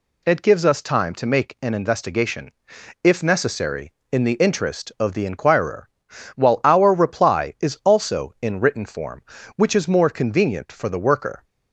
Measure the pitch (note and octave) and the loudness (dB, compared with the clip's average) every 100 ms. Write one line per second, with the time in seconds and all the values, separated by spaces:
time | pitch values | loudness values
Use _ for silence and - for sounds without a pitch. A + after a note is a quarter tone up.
0 | _ _ - E3+ - F#3+ D#3+ C#3 - B2+ | _ _ -2 0 4 4 4 0 -2 -2
1 | F2 F2+ A#2 C3+ - - B2 G#2+ G2+ A2+ | -2 -4 -2 0 -2 -6 -6 -4 -2 -4
2 | - G2 A2+ - - _ _ - - - | -2 -4 -4 -6 -14 _ _ -20 -20 0
3 | F3 F3 D#3+ F3+ A#2+ - D#2 C#2 D2 _ | 2 2 0 -2 -2 -4 -4 -6 -10 _
4 | _ C3 A#2+ A#2+ G3 - E2+ - - _ | _ -2 0 2 0 0 -6 -6 -16 _
5 | G#2+ G2+ G2 F2+ D3 D#3 D#2 G2 _ _ | -4 -2 -6 0 2 2 0 -8 _ _
6 | _ - - - C3 A#2 D3 F3 G3 F3+ | _ -20 -20 0 2 4 4 6 4 4
7 | E3+ - E3+ F2 C#2+ - D#3 - F#3 G#3+ | 0 2 2 2 -4 -4 -6 0 2 2
8 | - E2+ C2+ _ A2+ F#2+ C3 A#2 G2+ - | 0 -6 -6 _ -6 0 -2 -2 -12 -10
9 | C#2+ B1 _ - - - G#3+ G#3+ E3+ F3+ | -12 -12 _ -20 -16 -2 0 0 0 2
10 | E3 - B2 B2 G3 F2 C2+ - A2 F2+ | 2 0 -2 0 0 -2 -10 -10 -6 -2
11 | G#2+ C#3+ - - _ _ _ | 0 0 -2 -12 _ _ _